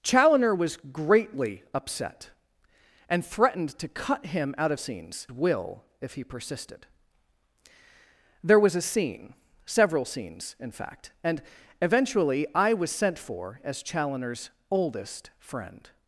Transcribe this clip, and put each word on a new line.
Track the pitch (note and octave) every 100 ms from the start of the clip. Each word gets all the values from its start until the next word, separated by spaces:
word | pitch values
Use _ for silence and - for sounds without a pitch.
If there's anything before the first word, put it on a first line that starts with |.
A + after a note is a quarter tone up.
Challoner | - B3+ D4+ C#4+ A#3
was | F#3+ E3+ -
greatly | C#3 C#3 D#3 A3 G#3 C3+ A#2 F#2+ -
upset, | C3+ - - G2 - - _ _ _ _ _ _ _ _
and | F3
threatened | E3+ - B3 F3+ D#3 -
to | D#3
cut | - - C#4 D#3+
him | E3+ C#3 C#3+
out | D#3
of | D3
scenes | - G2+ E2 - -
will | B2 F3 B2 F2 G2+ _ _
if | C3+
he | -
persisted. | B2 B2 - C3+ - - - _ _ _ _ _ _ _ - - - - _ _ _ _
There | E3+ G#3+
was | G3+
a | F3+
scene, | - A3+ D3+ F2+ G2+ - _ _
several | - - G3+ D#3
scenes | B2 C#3 F2+ E2 - -
in | B2
fact, | - - - - _
and | E3 E3+ - - - _
eventually | F3 A#3 C4+ G#3 D3+ C3+ D3+
I | E3+ G#3
was | A3 E3+
sent | - G3+ E3
for | - F2+ F#2 B2
as | - C3+
Challoner's | - E3+ D3 C3+ B2 A#2+ - _ _
oldest | F#3+ E3+ A2 G2 - - _
friend." | - C3 F2+ - - _